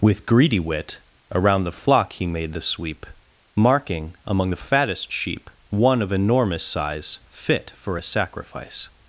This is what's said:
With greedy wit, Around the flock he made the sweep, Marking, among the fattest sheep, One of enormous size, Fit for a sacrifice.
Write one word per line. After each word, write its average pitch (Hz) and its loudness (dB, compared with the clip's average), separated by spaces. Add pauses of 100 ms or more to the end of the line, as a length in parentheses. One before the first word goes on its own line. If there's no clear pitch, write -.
With 107 4
greedy 120 4
wit, 78 -6 (340)
Around 98 2
the 87 -4
flock 123 2
he 95 -6
made 82 -4
the - -6
sweep, - -6 (500)
Marking, 107 2
among 95 0
the 90 -2
fattest 135 -2
sheep, - -8 (220)
One 117 4
of 98 -2
enormous 101 2
size, 76 -6 (100)
Fit - -4
for 92 -6
a 85 -6
sacrifice. - -6 (200)